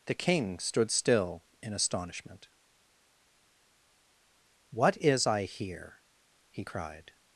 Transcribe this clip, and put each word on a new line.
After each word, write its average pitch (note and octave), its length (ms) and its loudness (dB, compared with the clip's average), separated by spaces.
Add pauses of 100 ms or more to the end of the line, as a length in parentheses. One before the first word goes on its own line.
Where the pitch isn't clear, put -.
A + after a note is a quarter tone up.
The B2+ 100 -2
King A#2 460 0
stood - 300 0
still F#2 540 2 (180)
in G#2+ 120 -8
astonishment." - 760 -6 (2250)
What C#3 260 4
is C#3 300 4
I G#2+ 180 2
hear?" E2+ 580 -10 (460)
he - 160 -10
cried. D#2 500 -10 (220)